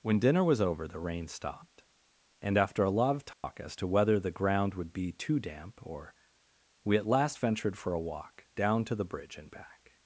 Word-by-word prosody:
When 110 Hz, -1 st, +3 dB
dinner 140 Hz, -, +6 dB
was 155 Hz, -8 st, +4 dB
over 85 Hz, -6 st, 0 dB
the 80 Hz, -, -11 dB
rain 85 Hz, 0 st, -5 dB
stopped, -, -, -10 dB, 0.6 s
and 100 Hz, 0 st, +1 dB
after 100 Hz, +1 st, +3 dB
a 95 Hz, -, +3 dB
lot 120 Hz, +8 st, +3 dB
of 140 Hz, -, -9 dB
talk -, -, -12 dB
as -, -, -10 dB
to -, -, -3 dB
whether 105 Hz, +3 st, +5 dB
the 95 Hz, -1 st, -3 dB
ground 100 Hz, +2 st, +1 dB
would 90 Hz, -3 st, -8 dB
be 90 Hz, 0 st, -4 dB
too 150 Hz, -, -1 dB
damp 75 Hz, -, -12 dB
or -, -, -12 dB, 0.7 s
we 105 Hz, 0 st, +4 dB
at 105 Hz, -, -4 dB
last 135 Hz, +6 st, +3 dB
ventured 110 Hz, -4 st, -1 dB
for 90 Hz, -, -4 dB
a 85 Hz, -, -1 dB
walk 85 Hz, 0 st, -9 dB
down 105 Hz, +3 st, +2 dB
to 115 Hz, -, -3 dB
the 100 Hz, -2 st, -2 dB
bridge -, -, -11 dB
and -, -, -17 dB
back. -, -, -20 dB
100 Hz, 215 wpm, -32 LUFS, 90-115 Hz, 0.7 s, dinner